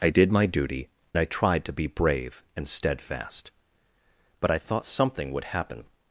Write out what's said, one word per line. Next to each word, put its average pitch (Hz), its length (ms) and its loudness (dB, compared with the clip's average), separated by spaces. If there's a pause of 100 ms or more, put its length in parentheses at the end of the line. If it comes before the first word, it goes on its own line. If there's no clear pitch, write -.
I 85 60 4
did 92 240 6
my 104 160 4
duty, 69 440 -4 (260)
I 82 80 4
tried 87 420 0
to - 60 -8
be 78 140 -4
brave 69 560 -2 (140)
and 76 120 -6
steadfast. - 840 -4 (880)
But - 100 2
I 80 80 2
thought - 280 -4
something 131 460 -2
would 67 120 -4
happen." 69 400 -6 (260)